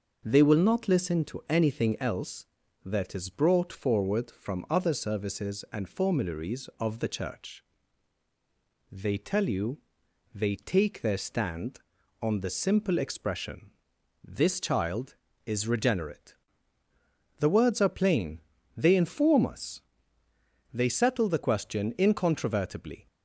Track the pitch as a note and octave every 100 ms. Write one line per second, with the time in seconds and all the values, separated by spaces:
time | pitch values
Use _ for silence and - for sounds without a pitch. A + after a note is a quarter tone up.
0 | _ _ A2 C3+ D3 D#3 G3 A#3 - F#3
1 | F3+ F3 D3+ - - E3 D#3 - A2+ A2
2 | B2+ F#2+ C#3+ - - _ _ _ F#2+ G2+
3 | F#2 F#2+ F#2 - D#3 F3+ F3+ - C3+ G#2+
4 | F#2+ G#2 - _ - F#2 - E3 F3+ D3
5 | G#2+ G#2+ G2 - G2+ G2+ - G#2+ F#2+ -
6 | F#3+ D#3+ F#2 D#2 E2 C3 - _ A2+ A2+
7 | A#2 - E2+ - - - _ _ _ _
8 | _ _ _ _ _ _ _ _ _ G2
9 | G2+ G2+ - G#3 F#3 F#2+ G#2+ D3+ _ _
10 | _ _ _ G2 G#2 G2+ - F#3 G#3 -
11 | A2+ G2 - - G2 E2 A2 - _ _
12 | _ _ A2+ G#2+ F#2 - F#3 G#3+ G#3+ F3+
13 | C#3 - G#2 F2+ - D2+ G#2 _ _ _
14 | _ _ - F2+ E3+ - - B2 E2+ G2
15 | C3+ _ _ _ - G#2+ G#2+ A#2 B2 G2
16 | D2+ - - _ _ _ _ _ _ _
17 | _ _ _ _ D3 G3+ B3 - G3 G3
18 | F#3+ C#3+ D#2+ D#2 _ _ _ - D#3 F#3+
19 | E3+ - D4+ C#4+ G#2+ - - - _ _
20 | _ _ _ _ _ _ _ A#2+ B2 -
21 | B3 B3+ A3 E3 - G#2+ - G#2+ G#2 A#2
22 | G3 G#3 F3 D#3 A#2 G#2 F#2 F#2 D2+ -
23 | _ _